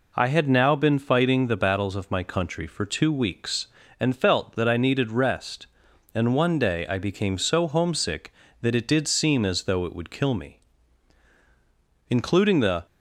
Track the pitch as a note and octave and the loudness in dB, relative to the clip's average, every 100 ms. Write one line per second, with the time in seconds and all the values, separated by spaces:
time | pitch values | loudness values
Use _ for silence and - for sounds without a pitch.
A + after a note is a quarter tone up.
0 | _ - B2 D#3 D3 B2+ C3+ D3+ D3+ C#3+ | _ -2 0 0 2 4 4 4 2 2
1 | - B2+ B2+ C3 B2 G#2 G2 G2 G2+ G2 | 2 2 4 2 0 0 0 0 -2 -4
2 | F#2 F#2+ F2+ F#2+ F2 - D#2 - G#2 - | -4 -4 -2 -4 -4 -6 -12 -6 -6 0
3 | D#3 C#3+ G#2+ - - - - _ - - | 0 2 -2 -4 -8 -8 -8 _ -20 -4
4 | B2 B2+ G3+ C3 - - A2+ A#2+ C3 C3+ | -2 2 2 2 -2 -2 0 2 0 0
5 | A2+ A2+ C3 F2 - - - _ _ _ | -2 0 -2 -2 -8 -16 -18 _ _ _
6 | _ A2+ A#2 C3 F3 D#3+ A2 E2+ E2 F#2+ | _ -2 0 2 0 2 0 0 -4 -4
7 | G2 - G2+ F#2+ - D#3+ E3+ D#3 F3 D#3+ | -4 -2 -2 -2 0 0 0 0 -2 -2
8 | - D2 - _ - _ A#2 A#2 A2+ D#3 | -4 -6 -12 _ -20 _ -2 0 0 0
9 | C#3+ - D#3 C#3 G2 F2+ - F#2 F2 F2+ | 0 0 2 2 0 -2 -2 -2 -2 -8
10 | E2+ - C#3 A2 C#2 - _ _ _ _ | -12 -4 -2 -2 -6 -20 _ _ _ _
11 | _ _ _ _ _ _ _ _ _ _ | _ _ _ _ _ _ _ _ _ _
12 | _ B2 - E3+ G#3 F3 G#2 E2+ - _ | _ 0 2 2 4 4 2 0 -6 _